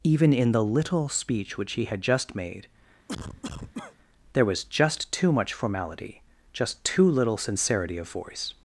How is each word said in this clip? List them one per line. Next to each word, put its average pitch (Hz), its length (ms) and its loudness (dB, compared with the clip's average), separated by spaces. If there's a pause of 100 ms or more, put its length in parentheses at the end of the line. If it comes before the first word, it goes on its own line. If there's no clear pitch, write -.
Even 156 300 6
in 120 180 4
the 113 120 4
little 147 460 0
speech - 500 -4
which 101 140 -6
he 117 120 -2
had 101 160 -6
just 127 320 0
made, 92 340 -8 (1700)
there 127 120 4
was 95 200 -2
just - 460 -2
too 180 200 2
much 117 220 0
formality, 95 680 -6 (300)
just - 320 -6
too 185 260 4
little 120 280 2
sincerity 92 600 -2
of 82 120 -8
voice. - 440 -10 (200)